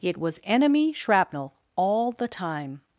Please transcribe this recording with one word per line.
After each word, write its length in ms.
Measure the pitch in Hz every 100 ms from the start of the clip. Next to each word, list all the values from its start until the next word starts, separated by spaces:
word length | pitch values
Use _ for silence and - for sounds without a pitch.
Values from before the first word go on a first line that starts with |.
It 160 | 180 170
was 240 | 165 160
enemy 500 | - 240 294 294 311
shrapnel 580 | 302 - 196 185 147 139 _ _ -
all 360 | 190 214 240
the 160 | 233 240
time. 520 | - 175 151 143 139 _